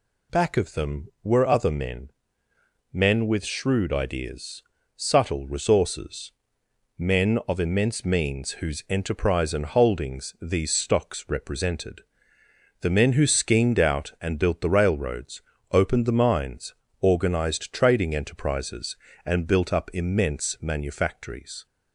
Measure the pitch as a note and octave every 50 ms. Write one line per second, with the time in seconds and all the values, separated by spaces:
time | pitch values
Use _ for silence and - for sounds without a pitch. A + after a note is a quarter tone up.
0 | _ _ _ _ _ _ - A#2+ B2+ C3+ - B2 F#2 - - D#2+ D2+ C#2+ D2 D2
1 | D2+ - _ _ _ G2+ A#2 B2+ B2+ C3 B2 A#2 A2 F2+ D2+ C#2+ C2+ B1+ B1 A#1+
2 | C2+ C#2 _ _ _ _ _ _ _ _ _ _ _ _ _ _ _ _ - F#2
3 | G2 G2 G#2+ A2+ A2+ A2 A2 G#2 - - - - - C3 C3 A#2 F#2+ D#2+ D2 C#2
4 | C2+ C2 - B1+ B1+ A#1 B1 B1+ - - - - _ _ _ _ _ _ _ -
5 | - - - C#3 A#2+ - - C#2 C2+ C2+ C#2+ C#2+ - - G#2+ G2+ F2 - - C2
6 | - - - - - - _ _ _ _ _ _ _ _ _ _ _ _ _ -
7 | E2+ F#2 F#2+ F#2 F#2+ G#2 A2+ A#2 - - F2+ F2+ F2 E2 F2+ G2+ G#2 A#2 - -
8 | - F#2 F#2 F2 D#2 C#2+ C2+ C2+ C2 - - - - D#2+ D2 - - - G2 G2
9 | F#2+ - A2 - - G#2+ F2+ E2+ E2 D#2 E2 D2 D2 C#2+ - B2 A#2+ A#2 G2+ E2
10 | D2+ C2 C2 C2+ - - - _ G2+ E2+ F#2+ F2 D#2 D2 - - - - G#2+ F2+
11 | - _ - - - - D2+ C2+ _ - D#2 - F#2 F2+ E2+ D#2 - - - -
12 | _ _ _ _ _ _ _ _ _ _ _ _ _ _ _ _ - F2 F2+ G2+
13 | A#2 C3+ B2 C#3+ D3+ C3+ - - - - A2+ A2 A#2 A#2+ A#2 F#2 E2 D#2 C#2+ C#2
14 | - - - _ - E2 E2 D2 F2+ F2 E2 _ - E2 F2 G2+ G#2 F#2+ D#2+ C#2+
15 | C#2 B1+ A#1+ A#1+ C#2 _ - - _ _ _ _ _ _ - F#2 G2 - B2 B2
16 | A#2 B2 A2+ A#2 A#2+ B2 G#2 D2+ C#2 C2 B1 B1+ - - _ _ _ _ _ _
17 | - F#2+ F2+ E2+ F#2 F2+ F2 E2 D#2+ D#2+ D#2 - - - - - C3 B2+ B2+ A2+
18 | F#2 D#2+ D2+ D2+ C#2+ - - - - D2+ C#2 C2+ C2+ - - A#1+ - - - _
19 | _ - - _ _ - F2 F2+ E2 E2+ G2 F#2 F2 - F#2 E2 - - - F#2
20 | F2 F2+ F#2+ G#2 G2 D#2 D2 C#2+ - - - _ - D#2+ D#2 D2 D2 C#2+ - -
21 | F2 D#2+ - _ - - A#1+ C2 C2 - - - - _ _ _ _ _